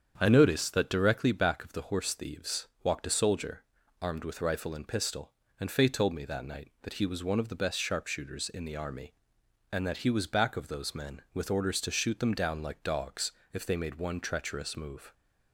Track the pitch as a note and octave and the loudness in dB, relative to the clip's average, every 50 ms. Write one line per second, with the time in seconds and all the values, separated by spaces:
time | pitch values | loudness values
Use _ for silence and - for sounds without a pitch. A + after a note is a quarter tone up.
0 | _ _ _ - F#2+ G#2 A#2 C#3 D3+ G2 D#2+ - - - - F#2 E2+ - - F#2 | _ _ _ 2 6 8 10 10 10 8 6 0 -4 0 0 0 2 2 2 4
1 | F#2+ G#2 A2 - - B2+ G#2 - G2 F2 D#2+ - - - - - - - G2 F#2 | 6 4 4 6 2 2 2 4 2 2 2 0 -8 -10 -8 -10 -6 -2 -2 -2
2 | - - - - - - - E2+ - - - - - _ _ _ _ F2 E2 - | -2 -2 -6 -6 -8 -10 -10 -8 -6 -6 -6 -6 -6 _ _ _ _ 0 0 0
3 | - F#2 - - - G#2+ G2+ - - - - - _ _ _ _ _ _ _ _ | 0 -2 2 4 4 4 4 2 -2 -8 -10 -12 _ _ _ _ _ _ _ _
4 | F2+ F2+ D#2+ D#2+ D#2 E2 - - F2 E2 D#2+ - - E2+ D#2+ D2+ D2+ - - G2+ | -4 -4 -4 -4 -6 -8 -6 0 0 0 0 0 -2 -6 -6 -6 -6 -4 -4 -2
5 | - - - C#2+ C#2+ _ _ _ _ _ _ _ G2 F#2 - - C3+ C3 - - | -2 -2 -4 -6 -10 _ _ _ _ _ _ _ -6 -2 4 4 4 4 4 4
6 | G#2 G2 E2+ D2+ C#2 C#2 D2 C2 B1+ C2+ C#2+ C#2 C#2+ - _ _ - - - - | 2 2 2 -2 -6 -6 -6 -6 -6 -8 -10 -10 -12 -14 _ _ -14 -12 -2 -2
7 | G#2+ F2+ F2+ E2+ F2 F2+ G2 A2+ A2+ A2+ - E2 F#2+ F2+ - - - - F#2 E2+ | -2 -2 -2 -2 -2 0 0 0 0 -2 -4 -2 -2 -2 0 -2 -2 -2 -2 -2
8 | - - - - C#2+ C#2 - - - - - F#2 E2+ D#2 D2 D2+ D2+ C#2+ C2+ C2 | -2 -4 -8 -8 -8 -10 -8 -8 -8 -6 -6 -8 -8 -6 -6 -4 -6 -6 -6 -8
9 | - - _ _ _ _ _ _ _ _ _ _ _ _ - F#2 F#2 F2+ E2+ - | -12 -14 _ _ _ _ _ _ _ _ _ _ _ _ -4 -2 0 0 -2 2
10 | - B2 A#2+ A2 F#2 - - G#2 A2 A#2 - F2+ D#2+ - - C#2+ C#2+ - - D#2 | 2 2 2 2 0 2 2 2 2 2 0 -8 -8 -6 -8 -6 -6 -8 -8 -6
11 | D2 C#2+ C#2 - - _ _ F2+ - - G2+ G2 F#2+ F#2+ F2+ - - - - - | -8 -8 -10 -14 -18 _ _ -6 -2 0 0 2 2 0 0 -2 -2 -2 -2 0
12 | - A#2 A2 - B2 A#2 G#2 - F2+ D#2+ D#2+ D#2 D2+ D2 C#2+ _ _ - D#2 C#2+ | 0 0 -2 0 0 -2 0 0 0 -2 -2 -4 -6 -8 -8 _ _ -2 -2 -2
13 | C2+ C2 _ - - - _ _ _ _ - F#2+ - - F#2 E2+ E2+ D#2 D2 D#2 | -2 -6 _ -6 -6 -6 _ _ _ _ -10 -8 -2 -2 -2 0 -2 -4 -4 -4
14 | F2 F2 F2 F2+ - - - D#2+ - - - C#2+ D2 - - E2 D#2 D2 C2+ C#2 | -4 -4 -4 -4 -4 -2 -4 -4 -4 -4 -6 -6 -6 -6 -8 -8 -8 -10 -10 -12
15 | - - _ _ _ _ _ _ _ _ | -16 -20 _ _ _ _ _ _ _ _